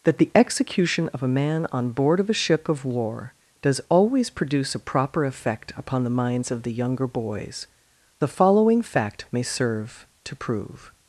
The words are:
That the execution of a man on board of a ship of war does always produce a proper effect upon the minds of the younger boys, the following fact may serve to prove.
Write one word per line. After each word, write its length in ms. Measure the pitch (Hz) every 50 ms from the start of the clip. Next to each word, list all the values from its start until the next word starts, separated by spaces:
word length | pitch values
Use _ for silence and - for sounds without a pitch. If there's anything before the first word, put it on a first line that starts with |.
| _
That 140 | 165 156
the 140 | - 165 - -
execution 760 | - - - - - 262 - - - 175 165 - - 165 -
of 120 | - 123
a 60 | 135
man 400 | 127 127 139 143 151 156 160 165 -
on 200 | - 127 123 123
board 280 | 113 139 139 147 170 185
of 100 | 196 208
a 40 | 214
ship 340 | - - - 165 156 -
of 180 | - 160 139 135
war 480 | 131 120 123 117 107 113 117 110 127 _ _ _ _ _ _
does 200 | - 143 131 - - _
always 400 | 165 180 202 226 269 262 240 -
produce 440 | _ - 175 135 143 139 135 - -
a 60 | -
proper 460 | - - - 139 131 139 - 170 147
effect 460 | 135 127 - - 127 110 - - - -
upon 260 | - - - 135 127 123
the 60 | 120
minds 400 | 120 123 123 123 123 123 123 -
of 140 | 127 120 113
the 80 | 123
younger 360 | 113 120 123 127 131 127 131
boys, 600 | 123 - 127 113 107 104 101 117 - - - - _ _ _ _ _ _ _ _ _ _ _
the 80 | 151
following 540 | 135 - - 185 190 196 214 214 226 226 233
fact 440 | 220 - - 131 110 104 - - - -
may 120 | - 123 123
serve 640 | - - - 131 117 113 110 107 120 - - - _ _ _ _
to 120 | - 143
prove. 600 | - - - 120 104 - - 120 - - - _ _ _